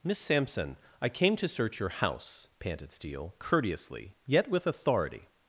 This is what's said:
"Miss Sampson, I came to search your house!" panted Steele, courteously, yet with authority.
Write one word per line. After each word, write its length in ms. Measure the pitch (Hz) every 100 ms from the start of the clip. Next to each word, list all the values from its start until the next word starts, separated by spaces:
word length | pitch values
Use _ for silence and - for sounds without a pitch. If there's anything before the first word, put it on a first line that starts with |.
"Miss 160 | 165 202
Sampson, 580 | - 147 135 - 73 67 - _
I 80 | 123
came 260 | - 180 220
to 100 | 170
search 320 | - 113 -
your 100 | 95
house!" 600 | - 98 60 - - - _
panted 320 | 92 80 -
Steele, 440 | - 76 69 82 -
courteously, 760 | - 165 110 76 - 58 95 - -
yet 240 | 151 262
with 180 | 185 175
authority. 640 | - - 117 73 - - _